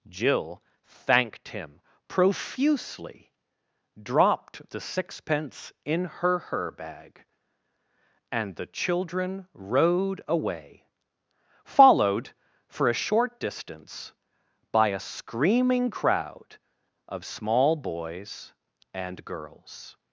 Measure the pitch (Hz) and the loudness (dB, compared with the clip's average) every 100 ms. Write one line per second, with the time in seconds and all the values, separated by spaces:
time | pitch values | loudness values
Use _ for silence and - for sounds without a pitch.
0 | 92 90 120 123 80 90 _ _ _ - | -16 -2 0 0 -2 -12 _ _ _ -10
1 | - 123 120 - - 110 78 73 _ _ | 4 4 4 -8 -12 -10 -10 -16 _ _
2 | _ - 185 - - - 285 294 - - | _ 4 4 4 -8 0 0 0 -4 -12
3 | 82 - _ _ _ _ _ _ _ - | -12 -12 _ _ _ _ _ _ _ -16
4 | 104 135 196 170 - - - 107 - - | -2 4 4 2 -6 -20 -10 -10 -4 -6
5 | 180 - - 151 147 - - _ - 165 | -6 -12 -2 -2 -2 -12 -18 _ -4 -2
6 | 180 - 180 180 - 113 87 73 80 76 | -4 -2 0 0 -2 -4 -4 -8 -12 -12
7 | 78 - _ _ _ _ _ _ _ _ | -20 -20 _ _ _ _ _ _ _ _
8 | _ _ _ 120 104 87 92 - - 175 | _ _ _ -4 -2 -6 -8 -6 -2 -2
9 | 180 180 185 190 180 - 98 127 165 175 | -2 -4 -4 -6 -12 -16 0 4 4 4
10 | 196 190 - 165 107 85 73 - _ _ | 0 -4 0 0 0 -4 -10 -20 _ _
11 | _ _ _ _ _ _ - - 269 170 | _ _ _ _ _ _ -2 8 10 10
12 | 101 101 131 _ _ _ _ - 131 117 | 4 2 -4 _ _ _ _ 0 0 2
13 | - 214 240 _ 104 - - 78 - - | 0 2 0 _ -6 -6 -12 -14 -14 -16
14 | - _ _ _ _ _ _ 113 110 98 | -16 _ _ _ _ _ _ 4 4 0
15 | - - - 117 156 240 254 254 247 - | -8 -14 -8 0 2 4 2 2 0 0
16 | 135 95 76 78 - - _ _ _ _ | 2 2 -2 -14 -20 -20 _ _ _ _
17 | - 95 - - 107 117 139 160 107 85 | -10 -10 -8 -8 0 2 2 0 -4 -6
18 | 82 87 104 - - _ _ _ _ 95 | -6 -8 -12 -16 -18 _ _ _ _ -8
19 | 92 90 87 87 76 80 - - - - | -8 -8 -10 -10 -10 -16 -20 -18 -18 -20
20 | _ | _